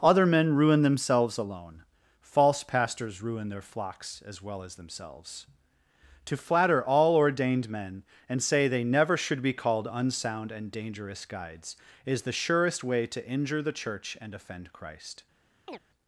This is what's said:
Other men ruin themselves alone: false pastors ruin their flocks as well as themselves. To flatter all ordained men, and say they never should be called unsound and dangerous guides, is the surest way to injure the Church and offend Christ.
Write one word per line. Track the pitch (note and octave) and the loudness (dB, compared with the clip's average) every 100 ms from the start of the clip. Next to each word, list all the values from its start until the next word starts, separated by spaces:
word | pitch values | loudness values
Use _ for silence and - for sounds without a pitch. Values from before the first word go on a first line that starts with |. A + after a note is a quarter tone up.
Other | E3 F#3 | 8 8
men | F3+ D#3+ D#3+ | 6 6 4
ruin | C#3+ D3+ D3+ | 6 6 6
themselves | C#3+ C#3 - B2 A#2+ G#2 | 6 2 4 2 2 -2
alone: | G2+ F#2 F2 D#2+ _ _ _ _ | -8 -8 -16 -20 _ _ _ _
false | _ - C#3+ C#3+ | _ 4 4 4
pastors | - B2+ A#2 - A#2 F#2+ | -2 0 0 -4 -10 -8
ruin | A2+ A2+ G#2 | -6 -6 -6
their | G2+ | -10
flocks | - A2+ G2 - - - | -10 -10 -10 -10 -16 -14
as | G#2 F#2 | -16 -14
well | G2+ G2+ | -12 -10
as | F#2 | -12
themselves. | F#2 E2+ - E2+ C2+ F2 - - _ _ _ _ _ - - | -16 -16 -14 -14 -16 -16 -18 -18 _ _ _ _ _ -20 -20
To | - | -8
flatter | C#3 - E3+ F3+ D3 | -8 0 2 4 4
all | B2+ C#3+ D#3+ | 4 4 6
ordained | E3 D3 C3+ B2+ B2+ A2 | 6 4 2 0 0 -2
men, | G#2+ F#2+ F#2+ - _ - | -8 -10 -12 -16 _ -6
and | B2+ | -4
say | - D3 C#3 | 0 2 2
they | B2+ | 0
never | A#2+ C#3 D#3+ | 2 2 4
should | E3+ - C#3+ | 2 -2 -2
be | C3 | -2
called | B2 B2 A2 A2 | -2 -2 -2 -4
unsound | A#2 B2+ - A#2 A2 A2 | -2 -2 -2 -6 -6 -10
and | A2 G#2+ | -10 -10
dangerous | A2 A2 G#2 G2 G2+ | -8 -10 -10 -10 -12
guides, | - G2+ E2+ E2 - - - - | -12 -12 -12 -14 -16 -18 -20 -14
is | - C3 | -4 -2
the | C3 | -2
surest | - - E3+ F3 - | -4 0 2 0 -2
way | B2+ B2 | -2 -2
to | A#2 B2 A#2 | -2 -8 -6
injure | C3+ C#3 D3+ | -4 -2 -4
the | D3 | -4
Church | D3 B2 G2+ - - | -6 -8 -8 -12 -14
and | A2 | -14
offend | G2+ - F2+ E2+ | -16 -14 -14 -14
Christ. | - D#2+ D#2 - - _ _ _ _ - B3 _ _ | -16 -16 -16 -18 -18 _ _ _ _ -16 -16 _ _